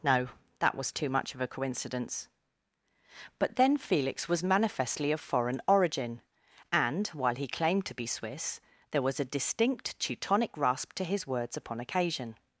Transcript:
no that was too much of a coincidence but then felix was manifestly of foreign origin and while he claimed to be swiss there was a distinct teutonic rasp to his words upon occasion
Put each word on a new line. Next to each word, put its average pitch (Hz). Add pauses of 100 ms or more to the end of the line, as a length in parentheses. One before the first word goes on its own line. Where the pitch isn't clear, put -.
no 127 (300)
that -
was -
too -
much 135
of 127
a 127
coincidence 123 (1120)
but -
then 269
felix 143
was 170
manifestly 165
of 156
foreign 123
origin 151 (500)
and 160
while 127
he 131
claimed 185
to 131
be 120
swiss - (300)
there 147
was 131
a 139
distinct -
teutonic -
rasp 139
to -
his 180
words 123
upon 117
occasion 131 (240)